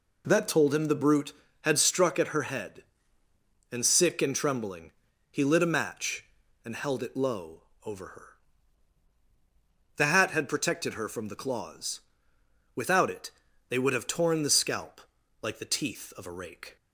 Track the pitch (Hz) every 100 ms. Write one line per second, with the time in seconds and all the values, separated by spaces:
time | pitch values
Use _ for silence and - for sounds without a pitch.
0 | _ _ - 208 208 165 147 147 156 147
1 | 143 147 143 - _ _ 151 151 - -
2 | 175 160 160 151 120 131 85 - _ _
3 | _ _ _ _ _ _ _ 123 113 -
4 | 175 - 147 123 151 131 107 87 82 _
5 | _ _ _ - 139 165 170 156 98 -
6 | - - _ _ _ _ 120 113 147 127
7 | 123 131 135 107 82 82 _ _ 110 98
8 | 90 - - _ _ _ _ _ _ _
9 | _ _ _ _ _ _ _ _ _ -
10 | 147 185 185 156 143 147 - 165 127 107
11 | 104 - 107 98 131 120 85 69 - -
12 | _ _ _ _ _ _ _ - 123 185
13 | 127 92 - _ _ _ _ 123 131 127
14 | - - 170 160 143 - - 110 82 -
15 | - _ _ _ 110 - - - 135 -
16 | - - 95 87 87 - - - _